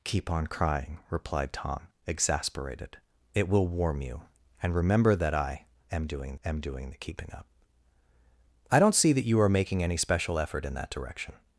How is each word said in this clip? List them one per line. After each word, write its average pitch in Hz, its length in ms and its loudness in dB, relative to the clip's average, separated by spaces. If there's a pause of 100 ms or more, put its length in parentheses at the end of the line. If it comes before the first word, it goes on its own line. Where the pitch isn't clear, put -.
"Keep - 260 -2
on 80 180 -2
crying," 76 520 -2 (100)
replied 73 440 -4
Tom - 340 -8 (200)
exasperated. - 920 -4 (360)
"It 101 140 2
will 95 200 4
warm 85 340 0
you 64 220 -10 (380)
and 87 140 0
remember 104 400 4
that 80 180 -2
I 69 320 -4 (260)
am 80 160 -4
doing 67 380 -8
am 78 160 -4
doing 67 280 -8
the - 80 -16
keeping - 360 -12
up. - 140 -16 (1200)
I 131 80 6
don't 208 160 6
see 156 180 6
that 131 120 2
you 113 140 4
are 104 100 8
making 95 340 2
any 87 140 0
special 85 420 0
effort 73 260 -4
in 69 80 -6
that 65 160 -8
direction." - 460 -10 (240)